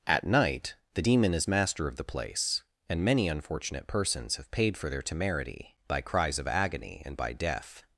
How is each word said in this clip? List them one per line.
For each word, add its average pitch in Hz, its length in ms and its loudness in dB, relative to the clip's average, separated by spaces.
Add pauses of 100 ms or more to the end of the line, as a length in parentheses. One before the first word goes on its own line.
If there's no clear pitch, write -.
At 73 180 2
night 98 500 2 (200)
the 92 60 2
demon 107 360 6
is 82 120 0
master 95 400 2
of 65 100 -4
the - 80 -6
place, - 580 -4 (260)
and 85 140 0
many 113 260 4
unfortunate 76 580 -6
persons 95 500 -2
have - 140 -14
paid 110 260 2
for - 120 -4
their 67 140 -4
temerity 82 720 -4 (100)
by 69 140 0
cries 78 380 0
of 67 80 -4
agony 85 580 -2
and 67 120 -8
by 60 160 -4
death. 71 500 -4 (140)